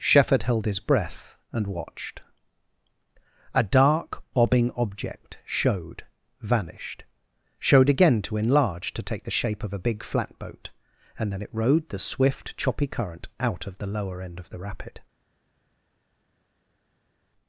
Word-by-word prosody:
Shefford 135 Hz, -3 st, +6 dB
held 115 Hz, -2 st, 0 dB
his 100 Hz, -3 st, 0 dB
breath -, -, -1 dB
and 110 Hz, -3 st, -2 dB
watched. 85 Hz, -4 st, -7 dB, 1.3 s
A -, -, +5 dB
dark, 135 Hz, -, +3 dB
bobbing 120 Hz, 0 st, +4 dB
object 105 Hz, -6 st, -6 dB
showed, 85 Hz, -4 st, -1 dB, 0.3 s
vanished, 110 Hz, -5 st, -3 dB, 0.6 s
showed 135 Hz, 0 st, +7 dB
again 135 Hz, -, +5 dB
to 110 Hz, -, -2 dB
enlarge 110 Hz, -6 st, +2 dB
to -, -, -4 dB
take -, -, -6 dB
the -, -, 0 dB
shape 105 Hz, 0 st, -1 dB
of 105 Hz, -3 st, -6 dB
a 95 Hz, -, -7 dB
big 110 Hz, -2 st, -1 dB
flatboat -, -, -6 dB, 0.5 s
and 105 Hz, -3 st, -2 dB
then 95 Hz, -, -6 dB
it -, -, -8 dB
rode 140 Hz, +9 st, +2 dB
the -, -, -6 dB
swift, 135 Hz, -1 st, +2 dB
choppy 145 Hz, -, -1 dB
current 95 Hz, -7 st, -6 dB
out 120 Hz, -4 st, -2 dB
of 95 Hz, -1 st, -10 dB
the 100 Hz, -, -6 dB
lower 100 Hz, -3 st, -5 dB
end 90 Hz, -1 st, -10 dB
of 85 Hz, -, -13 dB
the -, -, -12 dB
rapid. 100 Hz, +1 st, -11 dB
110 Hz, 135 wpm, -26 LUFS, 100-130 Hz, 1.3 s, showed